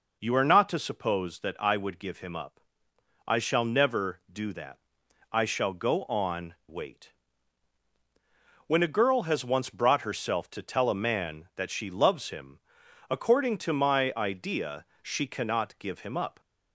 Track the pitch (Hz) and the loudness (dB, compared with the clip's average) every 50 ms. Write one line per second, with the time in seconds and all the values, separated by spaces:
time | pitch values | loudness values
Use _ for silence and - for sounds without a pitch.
0 | _ _ _ _ 104 113 123 131 135 147 175 202 196 - 175 156 - - - _ | _ _ _ _ -2 0 2 2 6 8 8 6 6 4 -2 -4 -4 -6 -10 _
1 | - 117 104 95 92 87 82 - - 98 92 - 107 104 107 104 98 98 87 85 | 0 0 0 0 0 -4 -6 -6 -6 -6 -4 0 0 2 2 2 -2 -6 -6 _
2 | 98 95 85 - 92 90 85 82 71 67 _ _ _ _ _ _ _ _ _ _ | -10 -10 -8 -8 -10 -10 -8 -8 -10 -10 _ _ _ _ _ _ _ _ _ _
3 | _ _ _ _ _ - 113 120 113 - 139 123 117 117 117 135 143 131 120 104 | _ _ _ _ _ 0 0 0 2 2 0 0 2 2 4 4 4 4 2 -2
4 | 98 92 87 _ _ _ 90 104 107 104 90 82 73 67 67 _ _ _ _ _ | -2 -2 -6 _ _ _ -8 -6 -6 -6 -6 -8 -12 -14 -16 _ _ _ _ _
5 | _ _ _ _ _ _ - 113 113 107 - - 113 98 92 90 110 120 147 190 | _ _ _ _ _ _ 0 0 0 0 0 0 -2 -2 -2 0 0 0 0 0
6 | - - 120 107 98 90 85 85 87 85 85 _ _ - 78 85 78 69 60 _ | 0 -2 0 0 0 0 -2 -4 -6 -10 -14 _ _ -12 -8 -8 -8 -8 -12 _
7 | - - _ _ _ _ _ _ _ _ _ _ _ _ _ _ _ _ _ _ | -20 -20 _ _ _ _ _ _ _ _ _ _ _ _ _ _ _ _ _ _
8 | _ _ _ _ _ _ _ _ _ _ _ _ _ - 151 170 175 165 135 196 | _ _ _ _ _ _ _ _ _ _ _ _ _ 2 2 4 4 2 2 2
9 | 233 262 262 247 185 156 160 135 - 120 127 131 127 - - 95 120 123 139 139 | 4 4 4 2 2 0 0 0 2 0 0 0 0 -2 -2 4 4 6 6 4
10 | - 110 101 - - - 98 87 - _ - 107 95 - - 131 127 123 101 95 | 2 -6 -6 -4 -2 -2 -2 -2 -2 _ -12 -12 -12 -4 0 2 2 2 2 0
11 | 107 120 113 101 90 80 76 78 82 _ _ - 92 90 - - 110 98 90 101 | 0 0 0 -2 -2 -4 -8 -12 -16 _ _ -8 -8 -6 -6 -8 -8 -8 0 4
12 | 135 185 190 139 - - - 76 67 69 69 _ _ _ _ _ _ - - - | 4 4 4 0 -8 -10 -10 -12 -14 -16 -20 _ _ _ _ _ _ -20 -20 -20
13 | - _ 135 - - - 240 277 269 254 220 185 - 175 156 139 139 143 139 135 | -6 _ -6 -4 4 4 4 4 4 0 -2 -2 -2 -2 0 2 2 2 4 2
14 | 131 131 - 117 107 101 98 92 - 202 202 117 82 76 73 76 - _ _ _ | 2 0 0 -2 -2 -2 -2 -6 -8 -6 -6 -4 -6 -6 -8 -12 -14 _ _ _
15 | _ - - - 147 127 - - 120 110 113 113 107 - - _ - 98 90 - | _ -10 -6 -6 -6 -6 -4 -6 -4 -2 0 -2 -2 -4 -8 _ -8 -8 -8 -6
16 | - 101 123 170 160 - _ _ _ _ _ _ _ _ | -8 -8 -6 -6 -6 -6 _ _ _ _ _ _ _ _